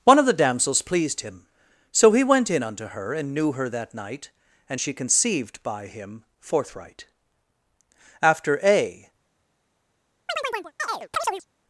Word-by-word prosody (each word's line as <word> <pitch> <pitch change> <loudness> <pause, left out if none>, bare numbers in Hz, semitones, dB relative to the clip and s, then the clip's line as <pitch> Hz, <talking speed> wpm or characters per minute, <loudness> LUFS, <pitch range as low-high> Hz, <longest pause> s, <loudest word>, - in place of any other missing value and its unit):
One 260 +2 +10
of 300 - +5
the 245 - +4
damsels 130 - +2
pleased 160 -5 -2
him: 95 -4 -16 0.5
so 225 - +8
he 240 +5 +4
went 265 -4 +3
in 170 - 0
unto 110 0 -9
her 95 - -8
and 145 -3 -6
knew 155 0 0
her 130 -2 -5
that 120 -1 -9
night, 115 +6 -12 0.4
and 130 -2 -6
she 145 +2 -3
conceived 130 - +1
by 105 -1 -9
him 105 +2 -16 0.2
forthright. - - -6 1.1
After 160 -2 +3
a 205 - +2
140 Hz, 130 wpm, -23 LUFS, 110-180 Hz, 1.1 s, One